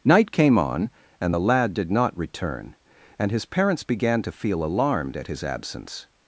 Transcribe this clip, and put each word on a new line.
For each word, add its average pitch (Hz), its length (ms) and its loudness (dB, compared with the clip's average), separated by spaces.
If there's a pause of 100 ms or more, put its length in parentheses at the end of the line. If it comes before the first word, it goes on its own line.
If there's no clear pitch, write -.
"Night 202 260 6
came 139 280 6
on 76 320 -2 (280)
and 87 160 0
the 87 80 0
lad 117 320 2
did 87 180 -4
not 117 260 0
return, 71 580 -6 (440)
and 104 120 0
his 110 140 -2
parents 190 400 0
began 117 380 0
to 92 100 -6
feel 87 320 -2
alarmed 90 520 -2
at 71 120 -8
his 76 140 -6
absence. 60 680 -10 (180)